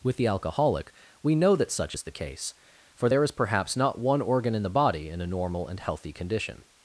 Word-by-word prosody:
With 130 -1 0
the 120 - +3
alcoholic 95 -7 0 0.3
we 150 +2 +3
know 185 +5 +7
that - - 0
such - - -2
is - - -6
the - - -12
case, - - -7 0.4
for 120 - +2
there 135 +4 +5
is 145 - +1
perhaps 100 -4 0
not 135 -1 +2
one 135 +4 +2
organ 125 -2 +1
in 105 - 0
the 95 - -2
body 80 - +2
in 85 +2 -8
a 85 - -5
normal 90 -1 -3
and 95 +2 -9
healthy 80 -3 -6
condition. 90 +5 -5
110 Hz, 230 wpm, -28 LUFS, 90-130 Hz, 0.4 s, know